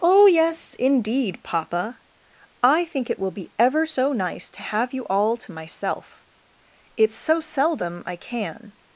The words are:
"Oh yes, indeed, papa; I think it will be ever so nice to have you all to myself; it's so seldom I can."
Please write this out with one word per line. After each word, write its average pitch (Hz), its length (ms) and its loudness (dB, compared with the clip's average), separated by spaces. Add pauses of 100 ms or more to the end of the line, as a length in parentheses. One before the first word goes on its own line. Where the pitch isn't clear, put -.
"Oh 392 220 6
yes, 330 480 4
indeed, 247 680 0
papa; 175 560 -4 (640)
I 311 220 4
think 262 260 -4
it - 80 -2
will 190 100 -2
be 185 300 -10
ever 262 260 4
so 277 280 0
nice 175 360 -4
to - 120 -14
have 233 340 -4
you 262 100 -6
all 208 320 0
to - 140 -10
myself; - 760 -6 (720)
it's 220 180 2
so 330 240 0
seldom 240 680 -2
I 180 80 -6
can." 202 580 -8 (220)